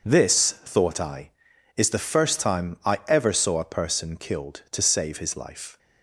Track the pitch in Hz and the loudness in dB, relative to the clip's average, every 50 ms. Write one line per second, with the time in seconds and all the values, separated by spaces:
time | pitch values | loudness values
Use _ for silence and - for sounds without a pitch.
0 | _ 104 135 175 127 90 - - - - - - - - - 107 90 85 - - | _ 4 6 6 6 6 4 2 2 0 -2 -6 -18 0 2 2 2 2 0 -4
1 | 87 73 71 65 73 _ _ _ _ _ _ _ _ _ _ - 113 - - 104 | -6 -6 -6 -10 -14 _ _ _ _ _ _ _ _ _ _ 0 0 0 0 -2
2 | - - - 156 160 151 - - - 110 95 87 90 87 87 - - 98 104 - | -4 2 2 2 2 2 0 0 0 0 0 0 -2 -6 -8 -4 0 0 0 0
3 | - - 156 156 120 110 92 - - 101 85 80 82 - - - 85 82 - - | 0 2 2 2 4 2 2 2 0 0 0 -2 -4 -4 -4 -4 -2 -2 -4 -4
4 | - 80 82 82 - - 98 76 69 71 - - _ _ - - - - - 98 | -4 -8 -10 -12 -6 -6 -6 -6 -6 -10 -14 -18 _ _ -6 0 0 0 0 0
5 | 80 78 78 - 82 78 - - 60 - 65 - - - - _ _ _ _ _ | -2 -4 -6 -6 -6 -6 -6 -8 -10 -14 -14 -14 -16 -16 -16 _ _ _ _ _